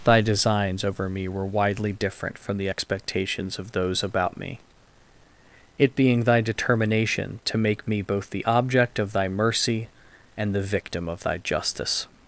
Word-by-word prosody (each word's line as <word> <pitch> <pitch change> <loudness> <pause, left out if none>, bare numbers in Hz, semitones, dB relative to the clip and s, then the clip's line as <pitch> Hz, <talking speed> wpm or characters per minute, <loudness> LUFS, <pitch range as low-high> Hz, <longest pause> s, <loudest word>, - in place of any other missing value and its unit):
Thy 115 -1 +8
designs 105 -3 +2
over 95 -1 -2
me 95 0 -5
were 95 +1 -4
widely 100 +1 0
different 100 -1 -4
from 100 - -4
the 95 0 -2
expectations 95 0 -3
of 95 +4 -11
those 90 0 0
about - - -1
me; - - -10 1.2
it 140 -3 +4
being 125 -3 +5
Thy 120 0 +5
determination 110 +2 +1
to 110 - +1
make 105 0 0
me 105 -2 0
both 100 0 -3
the 100 +2 -6
object 120 +1 +3
of 105 -1 -2
Thy 95 -1 +1
mercy 115 +2 +1 0.5
and 105 -2 -2
the 100 - +1
victim 95 -4 -4
of 85 +1 -8
Thy - - -2
justice. - - -1
105 Hz, 160 wpm, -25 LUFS, 95-115 Hz, 1.2 s, Thy